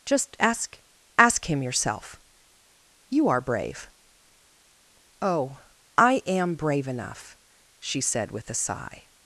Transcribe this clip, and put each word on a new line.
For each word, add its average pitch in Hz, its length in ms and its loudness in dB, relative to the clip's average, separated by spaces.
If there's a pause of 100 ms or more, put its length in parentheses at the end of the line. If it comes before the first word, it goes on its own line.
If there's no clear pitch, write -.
"Just - 340 0
ask - 420 -2 (360)
ask 233 320 6
him 143 120 0
yourself. 123 580 -4 (880)
You 285 180 2
are 127 120 2
brave." 113 520 -4 (1300)
"Oh, 151 380 -2 (360)
I 254 300 6
am 180 300 0
brave 143 320 0
enough," - 500 -10 (400)
she - 240 -6
said 113 300 -2
with - 180 -10
a - 60 -8
sigh. - 540 -8 (160)